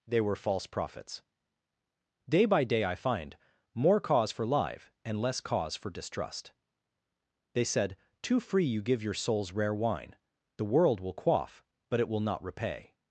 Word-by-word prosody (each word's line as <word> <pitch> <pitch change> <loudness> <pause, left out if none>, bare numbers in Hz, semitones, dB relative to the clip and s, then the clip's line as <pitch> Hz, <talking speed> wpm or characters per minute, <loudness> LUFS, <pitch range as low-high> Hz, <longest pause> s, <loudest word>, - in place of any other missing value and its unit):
They 115 0 +3
were 105 -2 0
false 95 -1 -2
prophets; - - -7 1.1
day 170 +9 +6
by 195 -10 +5
day 115 -3 +2
I 90 -3 -1
find 100 - -3 0.4
More 170 - +5
cause 110 - +3
for 115 - -3
live, 145 +5 -1
and 110 -2 -3
less 130 +2 0
cause - - -2
for - - -8
distrust. - - -8 1.0
They 120 - +2
said, 100 -4 0 0.3
"Too 250 +1 +3
free 195 -5 +2
you 115 -6 -1
give 120 +1 +1
your 105 -2 -2
soul's 105 -3 -1
rare 105 0 0
wine; 110 -5 -2 0.4
The 110 - -2
world 125 - +5
will 95 0 -6
quaff, - - 0 0.3
but 120 - +1
it 120 - +2
will 110 -1 -1
not 105 -1 -2
repay." - - -7
110 Hz, 170 wpm, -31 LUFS, 105-130 Hz, 1.1 s, day